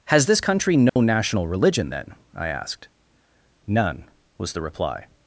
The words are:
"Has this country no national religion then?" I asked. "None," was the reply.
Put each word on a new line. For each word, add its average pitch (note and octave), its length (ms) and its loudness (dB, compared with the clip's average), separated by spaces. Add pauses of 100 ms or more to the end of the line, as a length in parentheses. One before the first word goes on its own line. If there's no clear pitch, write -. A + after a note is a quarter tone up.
"Has D3+ 200 4
this G#3+ 160 2
country F#3+ 380 0
no B2+ 240 4
national A2 460 0
religion F#2+ 420 0
then?" C2+ 260 -10 (220)
I E2 120 -6
asked. - 380 -8 (800)
"None," G2+ 380 0 (340)
was F2+ 140 -8
the E2 100 -6
reply. D#2 460 -6 (200)